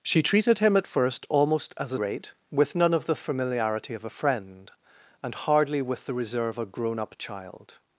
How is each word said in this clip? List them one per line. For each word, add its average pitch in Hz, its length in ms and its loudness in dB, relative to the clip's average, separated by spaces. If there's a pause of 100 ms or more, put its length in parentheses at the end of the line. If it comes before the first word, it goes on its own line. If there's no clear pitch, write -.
She - 180 2
treated 214 380 4
him 208 180 4
at 190 100 2
first 127 440 0
almost 147 480 2
as 131 140 -4
a 131 60 -4
rate 104 380 -4 (180)
with 143 240 2
none 170 200 4
of 147 120 -2
the 156 80 0
familiarity 123 800 -2
of 107 100 -10
a 110 60 -6
friend, 98 600 -4 (520)
and 120 120 -6
hardly 147 460 2
with 123 260 -4
the 131 80 -6
reserve 117 440 -2
a 117 80 -4
grown 113 340 -4
up - 180 -8
child. 98 600 -14 (200)